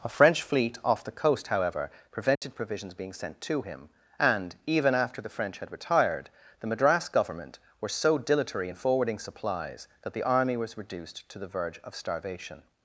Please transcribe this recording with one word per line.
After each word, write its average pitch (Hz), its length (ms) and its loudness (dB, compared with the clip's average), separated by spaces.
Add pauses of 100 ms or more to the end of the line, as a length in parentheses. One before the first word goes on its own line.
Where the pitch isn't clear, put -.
A 117 60 -4
French 156 320 8
fleet 120 420 0
off 113 200 2
the - 80 -8
coast, - 360 0
however, 85 440 -2 (180)
prevented 131 460 -2
provisions 104 400 -8
being 95 180 -10
sent - 280 -10
to 151 200 -4
him, 78 300 -10 (300)
and, 104 360 0 (120)
even 143 260 4
after 123 280 0
the 107 140 -12
French 98 220 -4
had 85 140 -10
retired, 87 580 0 (300)
the 113 80 -6
Madras 139 420 2
government 82 480 0 (240)
were 104 80 -4
so 156 300 2
dilatory 120 500 0
in 90 80 -8
forwarding 123 440 0
supplies 85 680 -6 (140)
that - 100 -6
the - 120 -4
army 127 340 2
was 113 200 -6
reduced 92 520 -10
to 101 100 -14
the 98 80 -8
verge 87 380 -4
of - 100 -12
starvation. 87 680 -8 (200)